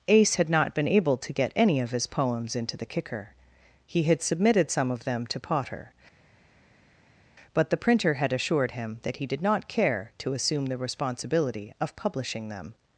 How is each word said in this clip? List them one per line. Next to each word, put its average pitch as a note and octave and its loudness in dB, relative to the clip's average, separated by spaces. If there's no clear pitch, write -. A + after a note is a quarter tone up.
Ace G#3+ 6
had E3 2
not D#3+ 2
been D3+ 0
able D#3 4
to - -10
get C3 0
any G3 4
of A#2+ -2
his B2 -2
poems A#2 -2
into A#2 -4
the - -8
Kicker. - -8
He E3+ -2
had D#3 4
submitted F#3 2
some C3 0
of B2 -4
them A#2+ -4
to - -6
Potter, - -6
but D#3 2
the E3 2
printer G3+ 4
had C3 0
assured B2+ 0
him A2+ -8
that B2+ -4
he C#3 -6
did C#3 -4
not G3+ 0
care B2 0
to C3+ -4
assume C#3 -2
the C3 -4
responsibility B2+ -4
of - -4
publishing A#2+ -6
them. G2 -10